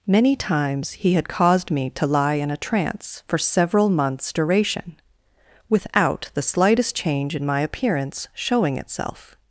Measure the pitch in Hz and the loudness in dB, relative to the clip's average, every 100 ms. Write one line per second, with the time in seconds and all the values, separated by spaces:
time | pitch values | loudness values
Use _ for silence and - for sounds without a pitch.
0 | - 196 254 277 - 156 143 139 - - | 4 4 4 2 0 0 0 -2 -6 -2
1 | 185 180 - - 175 185 - 147 131 - | 2 2 -2 2 4 4 0 -2 -2 -2
2 | 147 143 143 147 147 151 - 214 151 - | 0 2 2 0 -2 -6 -2 -2 -2 -6
3 | - - - 160 - - 170 208 208 170 | -12 -14 -4 -2 0 2 2 4 4 2
4 | 139 131 - - 156 196 208 - - - | 0 -2 -6 -2 2 2 0 -4 -10 -20
5 | _ _ _ _ _ _ _ 214 - - | _ _ _ _ _ _ _ 0 2 2
6 | 156 147 - - - - 190 226 233 - | 2 0 -6 -4 -2 2 4 4 0 -2
7 | 165 139 143 156 143 139 151 - 247 151 | -2 -2 -2 -4 -2 -2 -2 -2 -2 0
8 | 139 - - - - 247 160 131 - - | -2 -8 -12 -10 -2 0 0 -2 -6 -6
9 | - - - _ _ | -6 -8 -20 _ _